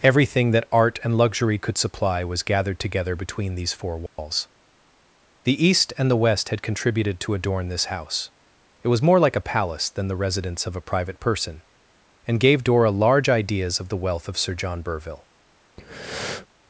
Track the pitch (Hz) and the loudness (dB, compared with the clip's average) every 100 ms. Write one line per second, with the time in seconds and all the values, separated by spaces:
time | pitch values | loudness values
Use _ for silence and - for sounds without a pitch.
0 | 135 135 135 127 120 113 - 117 113 - | 6 4 4 2 4 2 4 4 4 2
1 | 117 113 120 - 117 104 - - 107 - | -2 2 2 2 0 0 -2 -2 -4 -2
2 | 98 90 90 87 - 98 98 95 - 95 | -2 0 -2 -4 0 0 0 -4 -4 -2
3 | 90 87 95 - 98 90 87 - 95 82 | -4 -4 -6 -6 -4 -4 -6 -6 -6 -6
4 | 85 - 78 - - _ _ _ _ _ | -8 -10 -6 -6 -8 _ _ _ _ _
5 | _ _ _ _ - 139 170 180 - - | _ _ _ _ -2 2 4 4 0 0
6 | 131 120 113 101 - 107 - 104 123 110 | 2 4 4 2 -2 -6 -4 -2 0 0
7 | 104 92 - 101 98 95 90 90 - 92 | -2 -2 -4 -2 -2 -2 -4 -4 -4 -6
8 | 76 - - _ _ _ _ _ 123 120 | -6 -8 -8 _ _ _ _ _ 0 2
9 | 151 180 151 110 - 113 92 80 - - | 4 6 4 2 -2 -2 -2 -4 -6 -4
10 | 98 92 95 95 90 87 - 90 - 95 | -4 -2 -2 -2 -4 -6 -6 -8 -4 -2
11 | 90 92 120 104 - 78 _ _ _ _ | -2 -4 -2 -2 -4 -10 _ _ _ _
12 | _ _ - 117 131 143 123 120 113 101 | _ _ -4 4 4 4 4 4 4 4
13 | 110 139 135 117 98 101 90 - 92 98 | 4 4 4 0 0 -2 -2 -4 -4 -4
14 | 92 85 - 92 - 90 92 87 82 80 | -2 -4 -6 -6 -6 -4 -6 -6 -6 -8
15 | 82 73 _ _ _ _ _ - - - | -8 -14 _ _ _ _ _ -20 -20 -16
16 | - - - - - _ | -12 -8 -8 -8 -12 _